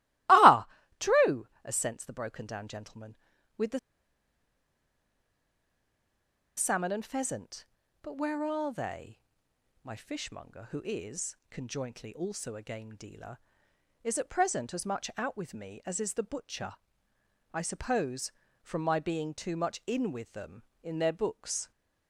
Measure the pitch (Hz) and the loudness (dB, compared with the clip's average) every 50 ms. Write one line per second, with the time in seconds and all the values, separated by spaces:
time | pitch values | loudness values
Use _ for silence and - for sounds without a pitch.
0 | _ _ _ _ _ - - 381 403 220 131 113 - - - - _ _ _ _ | _ _ _ _ _ 8 10 12 12 12 12 12 4 -8 -18 -20 _ _ _ _
1 | - 392 466 587 554 - 143 117 113 - _ - - - 113 - - 123 110 - | 4 6 8 8 8 6 4 0 -4 -12 _ -16 -10 -4 -4 -2 -2 -2 -4 -4
2 | - - 110 - 117 110 - - 117 104 113 101 104 107 - 107 107 - - 113 | -14 -12 -8 -8 -8 -8 -8 -10 -10 -8 -8 -8 -8 -8 -10 -10 -12 -12 -16 -16
3 | 110 110 110 _ _ _ _ _ _ _ _ - 214 226 - 262 _ _ _ _ | -16 -16 -16 _ _ _ _ _ _ _ _ -2 -2 -2 -2 -6 _ _ _ _
4 | _ _ _ _ _ _ _ _ _ _ _ _ _ _ _ _ _ _ _ _ | _ _ _ _ _ _ _ _ _ _ _ _ _ _ _ _ _ _ _ _
5 | _ _ _ _ _ _ _ _ _ _ _ _ _ _ _ _ _ _ _ _ | _ _ _ _ _ _ _ _ _ _ _ _ _ _ _ _ _ _ _ _
6 | _ _ _ _ _ _ _ _ _ _ _ - - - 208 180 180 175 196 214 | _ _ _ _ _ _ _ _ _ _ _ -4 0 0 2 2 2 0 -2 -4
7 | 220 - - 269 262 - 135 107 92 - - - - _ _ _ _ _ _ _ | -4 -4 -4 -4 -2 -2 -4 -6 -8 -12 -16 -16 -16 _ _ _ _ _ _ _
8 | - 302 285 269 294 302 302 294 302 302 311 311 302 294 233 165 120 95 87 85 | -14 -12 -6 -4 -2 -2 -2 -2 -2 -2 0 -2 -2 -2 -4 -4 -6 -6 -6 -8
9 | 82 - 110 _ _ _ _ _ _ _ _ _ _ _ _ _ _ 135 113 - | -12 -16 -20 _ _ _ _ _ _ _ _ _ _ _ _ _ _ -12 -12 -12
10 | - - 294 294 - - - 92 - - - - - - - 147 - 190 226 123 | -8 -10 -8 -8 -8 -10 -12 -14 -16 -14 -16 -16 -12 -8 -8 -8 -6 -4 -6 -6
11 | 87 107 127 - - - - _ _ _ - - 131 117 - 143 131 123 117 - | -6 -8 -8 -8 -8 -8 -10 _ _ _ -12 -10 -10 -6 -6 -6 -6 -6 -8 -12
12 | - 110 - - 170 202 202 - - 131 110 107 110 - 113 110 110 110 110 104 | -14 -12 -8 -6 -6 -6 -6 -6 -8 -8 -8 -8 -8 -8 -10 -8 -10 -12 -14 -14
13 | 113 101 101 107 107 104 123 - - _ _ _ _ _ _ _ _ _ _ _ | -14 -16 -14 -14 -14 -14 -14 -14 -18 _ _ _ _ _ _ _ _ _ _ _
14 | - 233 233 294 - - - 359 370 381 - - - - - 175 - 196 196 - | -4 -2 -2 -2 -4 -2 2 2 2 4 2 -4 -4 -4 -6 -6 -4 -4 -4 -4
15 | - - - - 233 277 - 214 175 - - 214 202 196 202 - - - 180 196 | -4 -8 -6 -4 -4 -4 -4 -6 -8 -8 -8 -12 -10 -10 -12 -10 -8 -6 -4 -4
16 | 214 208 - - 214 - - 254 - - - - - 92 - _ _ _ _ _ | -4 -2 -2 -4 -2 -2 -6 -8 -6 -10 -8 -8 -8 -8 -8 _ _ _ _ _
17 | _ _ _ _ _ _ _ _ _ _ - 165 170 - - - - - 254 226 | _ _ _ _ _ _ _ _ _ _ -6 -4 -4 -4 -6 -6 0 2 2 2
18 | 160 127 123 131 - - _ _ _ _ _ _ _ - - 165 160 165 160 160 | 2 0 -4 -6 -8 -10 _ _ _ _ _ _ _ -6 -4 -2 0 2 0 2
19 | 151 180 165 160 151 156 151 - - 185 170 165 170 185 - - _ - 233 262 | 0 0 -2 0 -2 -4 -6 -6 -6 -4 -2 0 -2 -2 -2 -6 _ -2 0 0
20 | 262 202 131 117 117 - - 107 95 - 92 107 - _ _ _ - 165 160 160 | 0 0 -2 -4 -8 -8 -10 -10 -10 -10 -12 -18 -20 _ _ _ -10 -6 -2 2
21 | 160 160 165 - 220 180 - _ - - - - - - _ _ _ _ _ _ | 2 2 4 2 0 0 0 _ -8 -6 -6 -6 -6 -8 _ _ _ _ _ _
22 | _ | _